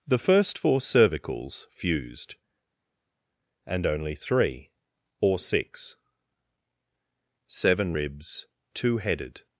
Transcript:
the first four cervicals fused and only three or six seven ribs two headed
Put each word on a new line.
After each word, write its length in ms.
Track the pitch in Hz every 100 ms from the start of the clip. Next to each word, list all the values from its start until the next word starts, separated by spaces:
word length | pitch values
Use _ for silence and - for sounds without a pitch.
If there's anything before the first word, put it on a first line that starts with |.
| -
the 100 | 127
first 400 | - 196 202 -
four 220 | 160 135
cervicals 880 | - 127 107 76 - 60 65 - -
fused 680 | - 90 78 60 60 - - _ _ _ _ _ _ _ _ _ _ _ _ -
and 200 | 92 85
only 280 | 76 76
three 560 | 76 - 127 90 64 - _ _ _ _ _
or 180 | 98 92
six 580 | - 90 - - - - _ _ _ _ _ _ _ _ _ _ _ _ _ _ _
seven 480 | - 98 92 95
ribs 540 | 80 73 71 76 - - _ _
two 240 | - 123 117
headed 440 | 98 78 64 - _